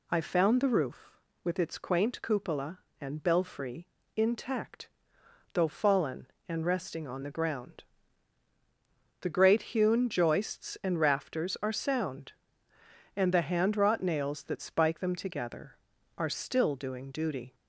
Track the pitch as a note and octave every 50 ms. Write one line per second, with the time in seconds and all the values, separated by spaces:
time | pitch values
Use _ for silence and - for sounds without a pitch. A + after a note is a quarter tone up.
0 | _ _ - E3+ D3+ - - F3+ F#3 G#3 A#3+ B3+ C4+ C4 A#3+ F3+ C#3+ A#2+ - -
1 | - - _ _ _ _ _ _ _ F3 E3 - E3+ - - - - - F3+ F3
2 | G3+ B3 A#3+ - - - A3 G3+ - - D#3 C#3 C3+ D3+ F#3 - _ _ _ _
3 | D3 C3+ C#3+ D#3 _ F3+ E3 F3+ F#3 - - - C#3 B2 A#2+ D#3 F3 _ _ _
4 | _ _ _ - A3 A3+ A#3+ - - - C4+ A#3 - - - _ - _ _ _
5 | _ _ _ _ _ - - _ _ _ _ F3+ E3 D3+ - - - G#3 G3 F#3+
6 | D#3+ C3+ C3 C3 C3 _ _ _ _ - E3+ E3 D#3+ E3+ F3+ F3+ - - - E3
7 | D#3 C3+ B2+ C3+ C3+ D3 C#3 D#3+ D#3+ D#3+ D3 B2+ B2 - - - - _ _ _
8 | _ _ _ _ _ _ _ _ _ _ _ _ _ _ _ _ _ _ _ _
9 | _ _ _ _ - F3+ D3 F#3 F#3+ F#3+ G3+ A3 - - - A3+ G#3+ G#3+ A3+ A#3+
10 | B3+ A#3 - - F3 D#3+ D3+ F3+ G#3+ - - _ - - - - - F#3+ F3+ D#3+
11 | D#3 D3 C#3 C#3 - - - D#3+ E3 F#3+ - - - G#3+ G#3+ - - C#4+ C4+ B3
12 | G3+ C#3 C3 C3+ C3 - - _ _ _ _ _ _ _ _ _ - - - -
13 | - _ _ G#3 F#3+ F3+ E3+ F3 D#3 C#3 F3+ F3 F3+ G3+ G3+ G#3+ G3+ G3+ A3+ -
14 | - F3+ E3 D3 C#3 C#3+ D3 - - - D3+ - - - _ - D#3+ D#3+ E3 -
15 | G3 F3+ F3+ - - F#3 - C#3+ B2 A#2 - C3 C#3 C#3 - _ _ _ _ _
16 | _ _ _ - E3 D3+ - - - - - B3+ A#3 D#3+ C#3+ B2+ - C3 B2+ B2+
17 | C3+ C#3 C3 D#3 D#3+ D#3+ C#3+ C3 A2+ C3 _ _ _